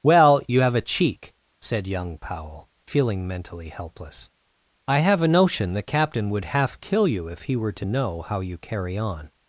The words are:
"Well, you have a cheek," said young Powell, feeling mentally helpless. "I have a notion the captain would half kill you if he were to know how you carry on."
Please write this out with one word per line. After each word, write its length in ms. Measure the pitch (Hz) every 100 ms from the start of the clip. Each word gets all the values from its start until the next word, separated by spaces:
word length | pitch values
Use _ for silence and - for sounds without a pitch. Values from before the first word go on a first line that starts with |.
"Well, 380 | 143 170 147 143 -
you 140 | 123
have 140 | 127
a 60 | 120
cheek," 520 | - - 165 - - _ _ _
said 280 | - 113 95
young 300 | 92 90 80
Powell, 520 | - 82 78 76 - _ -
feeling 400 | 147 123 98 90
mentally 420 | 90 - 87 82
helpless. 600 | - 85 - 80 - - _ _ _ _ _ -
"I 120 | 143
have 220 | 170 196
a 60 | 165
notion 460 | 175 185 - 92
the 100 | 98
captain 460 | - 151 156 120 104
would 160 | 101
half 360 | - 143 135 -
kill 260 | - 208 202
you 200 | 101 82
if 160 | 82
he 120 | -
were 160 | 127 110
to 120 | 98
know 380 | 98 127 120 85
how 180 | 80 101
you 160 | 92 85
carry 420 | - 107 90 95
on." 320 | 110 80 73 _